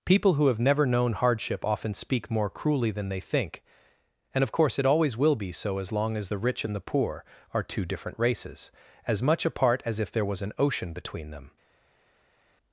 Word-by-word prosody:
People 195 +1 +6
who 150 -1 +4
have 125 -4 +2
never 140 +4 +4
known 120 -2 +2
hardship 120 +1 0
often 105 0 -1
speak 115 +2 -2
more 110 -2 0
cruelly 135 +1 0
than 100 -1 -5
they 95 -1 -3
think, - - -3 0.7
and 135 - +3
of - - -1
course 155 -6 +3
it 135 - +1
always 145 -2 +4
will 150 +5 +4
be 100 -6 -6
so 95 +4 -1
as 95 -1 -4
long 110 +1 -1
as 105 -2 -3
the 105 - -3
rich 125 +4 0
and 105 -1 -4
the 100 - -4
poor - - -2 0.3
are - - 0
two - - -2
different - - -7
races, 120 -1 0 0.4
as 105 - +2
much 155 +7 +3
apart 130 -6 +2
as 115 -2 -1
if 110 - -2
there 110 -3 0
was 100 -1 -1
an 100 +2 -5
ocean 140 -12 0
between 80 -3 -8
them. 75 -1 -14
115 Hz, 210 wpm, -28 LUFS, 100-135 Hz, 0.7 s, People